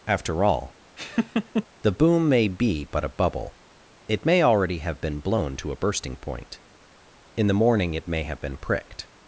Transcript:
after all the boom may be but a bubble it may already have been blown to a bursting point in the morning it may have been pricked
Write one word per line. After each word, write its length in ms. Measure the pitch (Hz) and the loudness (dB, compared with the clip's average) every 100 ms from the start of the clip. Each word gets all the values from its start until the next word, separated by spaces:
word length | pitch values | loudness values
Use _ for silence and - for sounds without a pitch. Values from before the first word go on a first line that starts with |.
| - | 0
after 360 | 101 - 80 | -2 0 2
all 360 | 101 67 64 - - - - - 233 226 - 226 - _ | 2 2 -4 -16 -20 -18 -4 -4 -2 -4 -4 -6 -6 _
the 80 | 110 | -2
boom 380 | 92 160 170 160 | 4 4 4 4
may 180 | 127 107 | 4 2
be 380 | 92 120 78 | 0 0 0
but 200 | 71 76 | -2 -4
a 40 | 71 | -4
bubble 500 | - 87 65 - - - - - - - | 0 -2 0 -10 -14 -20 -20 -20 -20 -6
it 180 | 107 | -2
may 180 | 196 180 | 2 4
already 360 | 143 107 90 85 | 4 4 2 -2
have 220 | 82 76 | -6 -4
been 180 | 78 73 | -6 -4
blown 380 | 92 110 73 67 | -2 -2 -2 -6
to 160 | 76 | -8
a 40 | 67 | -2
bursting 380 | 101 - - | -2 -2 -8
point 460 | 62 - 60 - - - - - - - - - | -10 -10 -10 -12 -20 -20 -20 -20 -20 -20 -20 -12
in 140 | - 104 | -2 2
the 100 | 101 | 4
morning 360 | 117 113 87 | 4 4 0
it 120 | 80 85 | -4 -4
may 160 | 82 | -4
have 180 | 76 71 | -4 -6
been 160 | 71 67 | -8 -8
pricked 520 | - 110 - - - _ | -4 -4 -6 -18 -20 _